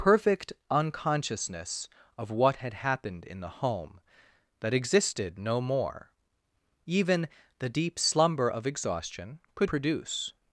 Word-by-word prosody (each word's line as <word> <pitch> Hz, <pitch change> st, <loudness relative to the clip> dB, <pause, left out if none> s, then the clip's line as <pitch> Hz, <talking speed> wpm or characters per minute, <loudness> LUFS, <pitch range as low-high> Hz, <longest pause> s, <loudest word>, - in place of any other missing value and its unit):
Perfect 205 Hz, -1 st, +5 dB, 0.2 s
unconsciousness 145 Hz, -, -1 dB, 0.3 s
of 115 Hz, -2 st, -8 dB
what 130 Hz, +5 st, +5 dB
had 125 Hz, -3 st, -8 dB
happened 105 Hz, -6 st, -3 dB
in 95 Hz, -, -13 dB
the 85 Hz, -2 st, -12 dB
home -, -, -3 dB, 0.6 s
that 110 Hz, +2 st, -1 dB
existed 125 Hz, -, +3 dB
no 115 Hz, +5 st, -1 dB
more, 130 Hz, 0 st, -2 dB, 0.8 s
even 180 Hz, -1 st, +3 dB, 0.3 s
the 130 Hz, -, -3 dB
deep 160 Hz, +7 st, -2 dB
slumber 155 Hz, -7 st, +5 dB
of 115 Hz, +1 st, -5 dB
exhaustion 115 Hz, -, -4 dB, 0.2 s
could 200 Hz, -1 st, +2 dB
produce. 150 Hz, -2 st, -2 dB
130 Hz, 120 wpm, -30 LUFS, 110-160 Hz, 0.8 s, Perfect